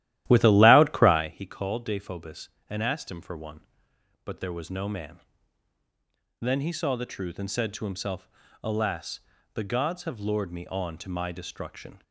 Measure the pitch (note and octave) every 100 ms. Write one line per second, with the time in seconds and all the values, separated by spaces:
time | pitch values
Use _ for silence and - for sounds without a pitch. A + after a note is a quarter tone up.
0 | _ _ - A#2+ A2+ G2+ A2 C3 D3 -
1 | G#2 E2 D#2+ - G2 - G2 A#2 A#2+ G2+
2 | - F2+ E2 D2+ - _ _ G#2+ A2+ D3+
3 | - F2 - D#2+ D#2 D#2 _ _ _ _
4 | _ _ - F#2 F#2 E2+ D#2 F#2+ G2+ G2+
5 | D2+ D#2+ _ _ _ _ _ _ _ _
6 | _ _ _ _ A#2 C3+ D3 E3 D3+ B2
7 | B2 - F#2 E2+ G2 - A2 - G#2 F#2+
8 | G2+ F#2 _ _ _ _ A2 G#2+ G#2+ E2+
9 | - - _ _ _ - G2+ A#2+ D3 F3
10 | F3 A2+ G2+ G#2 F#2 F2 F2 F#2+ F2 E2
11 | F#2 F2+ F2 F2 E2+ - D#2 - - -
12 | _